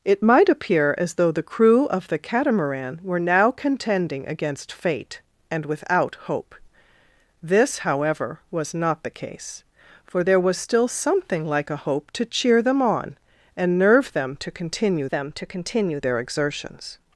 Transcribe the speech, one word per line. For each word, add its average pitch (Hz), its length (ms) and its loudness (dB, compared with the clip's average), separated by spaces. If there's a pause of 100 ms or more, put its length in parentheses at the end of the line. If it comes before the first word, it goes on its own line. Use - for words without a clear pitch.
It 196 200 2
might 262 260 6
appear 151 480 2
as 175 160 -4
though 170 180 2
the 160 120 -2
crew 233 440 4
of 185 200 -4
the 165 100 -2
Catamaran 160 840 -2
were 180 160 -4
now 180 320 4
contending 190 760 -2
against 151 480 -6
fate, - 480 -6 (300)
and 160 140 -4
without 151 560 0
hope. - 340 -6 (880)
This, 196 360 2
however, 147 600 -2 (100)
was 160 240 -6
not 165 300 -2
the 120 80 -6
case; - 520 -14 (440)
for 180 160 -2
there 190 160 4
was 180 180 2
still 240 300 0
something 294 580 -2
like 147 240 -2
a 151 140 -6
hope 147 280 -4
to - 140 -4
cheer 233 380 2
them 262 180 2
on, 190 340 -2 (400)
and 180 220 0
nerve 214 360 4
them 135 240 -4
to - 120 -10
continue 165 600 -2
them 143 220 -4
to - 120 -12
continue 175 540 -4
their 123 220 0
exertions. - 760 -6 (180)